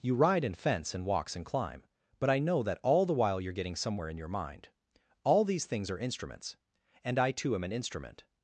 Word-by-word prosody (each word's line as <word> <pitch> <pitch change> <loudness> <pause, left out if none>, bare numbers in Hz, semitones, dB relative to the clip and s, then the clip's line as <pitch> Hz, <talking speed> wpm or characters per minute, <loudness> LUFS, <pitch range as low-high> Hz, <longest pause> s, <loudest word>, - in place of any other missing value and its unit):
"You 125 0 +2
ride 165 +6 +5
and - - -2
fence 110 - -1
and 90 -1 -5
walks 100 -2 -1
and 85 -2 -8
climb, - - -4 0.3
but 135 - +2
I 135 0 +5
know 165 +3 +2
that - - -2
all 185 +3 +6
the 175 - +1
while 100 -10 +2
you're 95 0 -6
getting 90 -2 -5
somewhere 95 0 -3
in 80 - -9
your 80 -1 -9
mind. 90 -5 -7 0.5
All 205 - +7
these 190 -6 -1
things 100 -5 -3
are 95 - -5
instruments; 125 +1 -6 0.5
and 125 +1 0
I, 130 +1 +4
too, 135 -6 -1
am 90 -2 -2
an 100 - -5
instrument." 120 -1 -6
115 Hz, 230 wpm, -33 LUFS, 95-140 Hz, 0.5 s, All